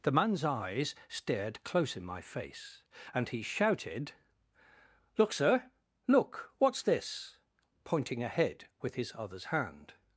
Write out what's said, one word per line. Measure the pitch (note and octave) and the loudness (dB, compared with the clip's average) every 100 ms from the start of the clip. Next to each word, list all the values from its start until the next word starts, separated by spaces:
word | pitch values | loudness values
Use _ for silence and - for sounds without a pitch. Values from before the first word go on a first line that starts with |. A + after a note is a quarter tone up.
The | - | 4
man's | C#3 A3 F#3 | 4 4 2
eyes | D3 B2 F#2 G#2+ D3 - - | 0 0 -2 -2 -4 -6 -12
stared | - - A2+ G#2 A2 | -8 -2 -2 -2 -6
close | - F3+ C#3+ | -2 0 0
in | - | -4
my | F2+ F2+ | -8 -10
face, | - - C#2+ - - - _ - - | -8 -10 -10 -12 -18 -20 _ -20 -6
and | B2 A#2+ | -4 -2
he | A#2 | -6
shouted, | G#2 - G#3+ F#3 - F#2+ C#3+ - _ _ _ _ _ - _ _ _ - | -6 0 2 2 -4 -8 -8 -12 _ _ _ _ _ -20 _ _ _ 2
"Look, | G#3+ | 2
sir! | - D3 B3+ - _ _ _ - | 4 4 4 0 _ _ _ 4
look! | C4 - - - _ | 4 4 -8 -16 _
What's | C4+ - | 2 4
this?" | - D3+ - - - - _ _ _ _ | 2 2 0 -12 -14 -20 _ _ _ _
pointing | - D#3+ - A#2+ | -2 -2 0 -4
ahead | A#2+ - C#3 - - _ | -2 0 0 0 -20 _
with | B2 | -6
his | - A#2+ A2+ | -4 -6 -6
others | G#2+ F#2 - | -10 -10 -2
hand. | D#3+ G#2 D2 C#2+ - _ | -2 -2 -8 -20 -20 _